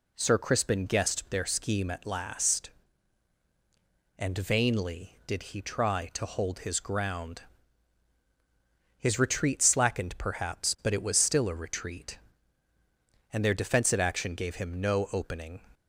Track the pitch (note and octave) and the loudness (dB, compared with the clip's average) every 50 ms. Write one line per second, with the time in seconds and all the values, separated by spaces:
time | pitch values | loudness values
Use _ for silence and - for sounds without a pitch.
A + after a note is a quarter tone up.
0 | _ _ _ - - - A#2 G#2+ - - C3+ - - - A2 F#2+ F#2+ F#2+ - G#2 | _ _ _ -4 4 4 4 4 4 2 2 2 2 0 0 0 0 2 2 2
1 | F#2 - - - - - - F#2+ F2+ - - - - - G#2+ G2 F#2+ F2+ F2+ - | 2 2 -2 -4 -6 -4 -4 -2 -2 0 -2 -2 0 0 0 0 0 -2 -4 -6
2 | - G#2 G2 F2+ F2+ G2+ - - - - - - - - _ - _ _ _ _ | -4 -6 -4 -4 -4 -6 -6 0 2 2 2 0 -2 -12 _ -20 _ _ _ _
3 | _ _ _ _ _ _ _ _ _ _ _ _ _ _ _ _ _ _ _ _ | _ _ _ _ _ _ _ _ _ _ _ _ _ _ _ _ _ _ _ _
4 | _ _ _ - G#2+ F#2+ F#2+ G2+ F#2+ - G#2+ A2 A#2+ B2 A#2 G#2+ F2+ F2 E2 F2 | _ _ _ -4 -4 -2 -2 -2 0 2 4 4 6 4 4 2 0 -2 -6 -8
5 | F#2 - - - _ - G#2 F2+ - - - G#2 - - - - A#2+ G#2+ G2 F2+ | -12 -16 -18 -20 _ -6 -6 -4 -4 -8 -10 -10 -8 -6 -2 0 2 2 2 0
6 | E2+ - _ - G#2 - - - G#2 F#2 F#2 - - F#2+ F2 - - - G2 G2+ | -4 -6 _ -8 -8 -4 -2 -2 -2 -2 -2 -6 -6 -4 -4 -4 -4 -2 -2 -2
7 | G2+ G2 F2+ F2 E2 E2 E2+ - - - - _ _ _ _ _ _ _ _ _ | -2 -2 -4 -6 -8 -8 -12 -14 -16 -20 -20 _ _ _ _ _ _ _ _ _
8 | _ _ _ _ _ _ _ _ _ _ _ _ _ _ _ _ _ _ _ _ | _ _ _ _ _ _ _ _ _ _ _ _ _ _ _ _ _ _ _ _
9 | - B2 A2 - C3 - - - - C#3 - - - - - C3 B2 A#2 - - | 0 0 4 2 2 2 2 2 2 0 2 4 4 4 6 6 4 2 2 0
10 | F#2 F2+ - - - G2+ F2+ - F#2 E2+ E2 - - - - _ - A2+ G2+ - | -6 -6 -4 -4 -4 -4 -2 -2 -4 -4 -4 -2 -2 -4 -4 _ 0 0 0 0
11 | F#2 G#2 F2 - - - - D3 B2 G2 E2 E2 E2 D2+ - - - F2 F2 E2 | 0 2 2 2 4 4 4 2 2 2 -2 -4 -6 -8 -8 -8 -8 -8 -10 -10
12 | - - - - - _ _ _ _ _ _ _ _ _ _ _ _ _ _ _ | -12 -14 -16 -16 -20 _ _ _ _ _ _ _ _ _ _ _ _ _ _ _
13 | _ _ _ _ _ _ - A2 G#2 G#2+ G2+ F#2 G2 - - B2 A#2 - - G2 | _ _ _ _ _ _ -2 2 2 2 2 2 0 2 2 2 4 4 2 4
14 | F2+ F2 - - - G2 F2 E2 F#2 F2 E2+ - F#2+ F2 E2+ F2+ F#2 G2+ G2+ G2 | 2 2 0 -2 -4 -6 -4 -4 -4 -6 -4 -6 -6 -4 -4 -2 0 2 2 2
15 | F#2+ - - F#2+ E2+ _ F2 E2 D#2+ D#2+ E2+ G2+ - - - _ _ | 2 0 -2 -2 -2 _ -8 -8 -8 -12 -14 -16 -18 -20 -20 _ _